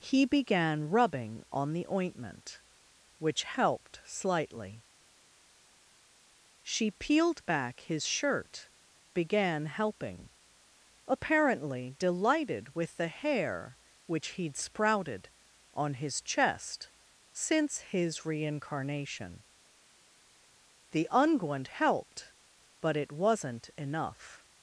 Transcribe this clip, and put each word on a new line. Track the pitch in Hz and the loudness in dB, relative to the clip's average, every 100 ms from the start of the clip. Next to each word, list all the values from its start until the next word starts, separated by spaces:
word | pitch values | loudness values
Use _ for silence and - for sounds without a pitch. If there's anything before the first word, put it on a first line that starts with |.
He | - 269 | 4 4
began | 269 285 247 190 160 151 151 | 6 4 4 4 4 2 2
rubbing | 214 233 139 110 110 - | 4 4 2 -6 -8 -6
on | 135 143 | -2 -2
the | 165 | -2
ointment, | - 190 180 - 110 - - - - _ _ _ _ _ | -2 -2 -2 -6 -12 -12 -16 -16 -20 _ _ _ _ _
which | 156 147 | 0 0
helped | - - 190 123 - - | -4 2 2 2 -6 -20
slightly. | - - 196 175 147 117 95 110 - - - - - - - - - - - - _ _ _ _ _ _ | -14 -4 0 0 -2 -6 -10 -12 -20 -20 -20 -20 -20 -20 -20 -20 -20 -20 -20 -20 _ _ _ _ _ _
She | - - 220 | -6 0 0
peeled | - - 302 339 320 | -2 2 4 4 2
back | - 156 123 - | 0 0 0 -8
his | - 160 | -4 -2
shirt | - - 285 175 - - - - _ _ _ | 0 0 0 0 -4 -16 -18 -20 _ _ _
began | 180 160 208 190 151 151 | -4 0 2 2 0 -2
helping, | 147 214 - 120 87 - _ _ _ - _ - _ - | -2 -2 -2 -8 -8 -16 _ _ _ -20 _ -20 _ -2
apparently | 269 - 311 294 185 143 127 127 135 | -2 2 4 4 2 -2 -6 -6 0
delighted | 180 180 214 311 262 120 127 | 2 4 4 2 0 -4 -4
with | 165 165 - | -4 -4 -2
the | 170 | -4
hair | - 294 262 143 87 107 - - - - | -2 0 0 0 -4 -8 -16 -20 -20 -4
which | 160 - - | -4 -2 -6
he'd | 165 - | -6 -6
sprouted | - - 214 214 156 98 - - - _ _ | -8 2 4 4 0 -8 -10 -20 -20 _ _
on | - 147 | -2 -2
his | 127 147 - | -2 -4 -6
chest | - - 233 - - - - - - _ _ | -4 2 2 2 -10 -12 -14 -20 -20 _ _
since | - - 311 302 - - | -10 0 2 2 -4 -4
his | 190 170 160 | 0 0 -2
reincarnation. | 160 156 151 147 - 143 135 143 139 - 92 90 - - - _ - _ - _ _ _ - _ _ _ _ | -4 -2 -2 -4 -4 -4 -2 -4 -6 -8 -10 -12 -20 -20 -20 _ -20 _ -20 _ _ _ -20 _ _ _ _
The | 156 165 | -2 4
unguent | 233 302 294 156 139 131 | 4 4 4 0 -4 -6
helped, | - 302 160 - - - - _ _ _ _ | 0 2 2 -2 -18 -18 -20 _ _ _ _
but | 160 151 | 0 0
it | 147 | -2
wasn't | 147 202 226 139 117 - - | 0 2 2 -2 -8 -10 -8
enough. | 139 156 139 - - - - - | -4 -2 -4 -8 -20 -20 -20 -20